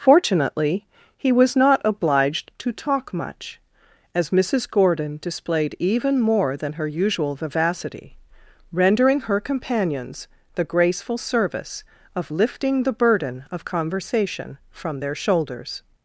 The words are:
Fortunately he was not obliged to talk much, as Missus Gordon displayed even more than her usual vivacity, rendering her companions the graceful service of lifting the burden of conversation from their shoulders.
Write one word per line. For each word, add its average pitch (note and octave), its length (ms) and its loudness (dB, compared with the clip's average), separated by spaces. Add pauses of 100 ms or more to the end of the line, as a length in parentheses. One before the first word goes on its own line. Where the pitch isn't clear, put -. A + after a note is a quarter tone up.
Fortunately F3 800 4 (320)
he C4 160 0
was B3+ 240 4
not C4+ 300 4
obliged D3+ 720 0
to - 140 -4
talk C4+ 420 -4
much, - 480 -8 (540)
as F3 160 0
Missus F#3 340 2
Gordon D3+ 560 0
displayed D#3+ 560 -4
even A#3+ 420 0
more G#3+ 380 2
than D3 160 -6
her D3+ 140 -4
usual D3+ 480 -2
vivacity, D#3+ 800 -4 (560)
rendering G#3+ 480 4
her G#3 200 -2
companions F3 880 -4 (280)
the F3 100 0
graceful F3 540 0
service - 640 -4 (320)
of F3 160 -4
lifting B3+ 540 0
the B3 100 0
burden D3+ 560 0
of F3 140 -10
conversation F3+ 960 -4 (120)
from C#3+ 300 -8
their C#3+ 160 -4
shoulders. D#3 680 -2 (220)